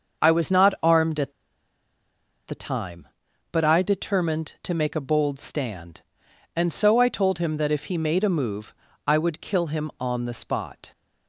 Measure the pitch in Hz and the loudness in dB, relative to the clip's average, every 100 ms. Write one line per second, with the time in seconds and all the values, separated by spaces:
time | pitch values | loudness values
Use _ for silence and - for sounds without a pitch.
0 | _ _ 160 165 160 185 196 - 165 165 | _ _ 2 2 2 4 4 4 2 4
1 | 160 156 139 _ _ _ _ _ _ _ | 2 -2 -4 _ _ _ _ _ _ _
2 | _ _ _ _ - 147 - 127 95 87 | _ _ _ _ -12 -12 -4 -4 -4 -10
3 | 76 _ _ _ _ - 151 165 185 196 | -18 _ _ _ _ 0 2 2 2 -2
4 | - 196 170 156 160 - - 165 151 156 | 0 0 0 -2 -4 -10 -4 -2 0 -2
5 | 135 151 147 139 - 151 127 92 85 85 | 0 2 2 -4 -6 -4 -4 -6 -12 -16
6 | _ _ _ _ _ - 175 - 208 233 | _ _ _ _ _ -2 -2 2 4 4
7 | 247 - 190 180 165 156 151 151 - 175 | 2 2 0 2 -2 0 0 -2 -2 -2
8 | 156 175 202 165 120 101 107 _ _ _ | 0 0 2 0 0 -4 -10 _ _ _
9 | - 156 165 156 - 185 165 151 151 _ | 0 2 0 -4 -2 -2 0 -4 -4 _
10 | 127 123 120 117 - 123 80 - - _ | -2 -2 -4 -6 -4 -4 -4 -12 -20 _
11 | _ _ | _ _